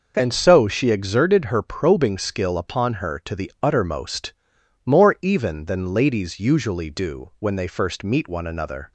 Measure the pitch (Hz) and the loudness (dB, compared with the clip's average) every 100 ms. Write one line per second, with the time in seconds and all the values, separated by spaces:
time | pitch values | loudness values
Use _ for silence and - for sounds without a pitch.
0 | _ - 123 - - 175 104 - 123 104 | _ -2 0 2 6 8 6 0 0 0
1 | 98 113 175 202 123 117 - - 151 196 | 0 0 4 2 2 -2 -4 0 2 4
2 | 127 95 - - 92 87 - 131 120 107 | 2 -2 -6 -4 -2 -2 -4 -2 -2 -2
3 | 90 71 - 98 95 _ 139 147 90 73 | -6 -6 -8 -8 -8 _ 0 0 0 -4
4 | - - - _ _ _ _ _ - 147 | -6 -10 -12 _ _ _ _ _ 2 6
5 | 202 - 185 196 104 76 80 92 92 98 | 6 4 -2 -2 -2 -6 -6 -4 -2 0
6 | 143 117 87 - 110 156 113 87 78 71 | 0 0 -6 -4 0 0 0 -4 -6 -6
7 | 90 67 64 _ 104 98 92 - 92 - | -6 -6 -14 _ -4 -2 -4 -4 -4 -4
8 | 98 117 - 85 85 82 78 67 71 | -4 -4 -2 -8 -6 -8 -8 -8 -12